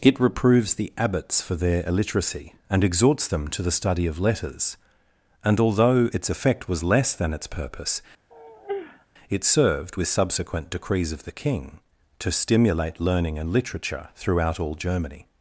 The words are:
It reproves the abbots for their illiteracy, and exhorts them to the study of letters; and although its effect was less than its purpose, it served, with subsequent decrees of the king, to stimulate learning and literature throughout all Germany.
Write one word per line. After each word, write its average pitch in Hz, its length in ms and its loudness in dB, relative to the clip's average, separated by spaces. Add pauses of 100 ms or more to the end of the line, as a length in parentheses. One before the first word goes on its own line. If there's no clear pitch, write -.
It 131 180 6
reproves 123 540 4
the - 240 -4
abbots 98 460 -2
for 92 120 -4
their 87 320 0
illiteracy, - 680 -2 (160)
and 98 120 4
exhorts 104 440 2
them 76 220 -4
to - 120 -6
the 87 100 0
study 87 360 0
of 80 120 -4
letters; 90 560 -2 (680)
and 104 160 2
although 117 540 4
its - 160 -4
effect - 400 -2
was 80 120 0
less 104 320 2
than 80 200 -2
its - 140 -8
purpose, - 540 -8 (1300)
it - 160 -2
served, 90 500 2
with 90 160 -4
subsequent 90 600 -2
decrees 90 420 -2
of 76 120 -10
the - 60 -10
king, 80 500 -6 (360)
to - 140 -4
stimulate 87 680 2
learning 85 380 0
and 80 160 -4
literature - 640 -4
throughout 82 440 0
all 80 160 -4
Germany. 80 520 -4 (140)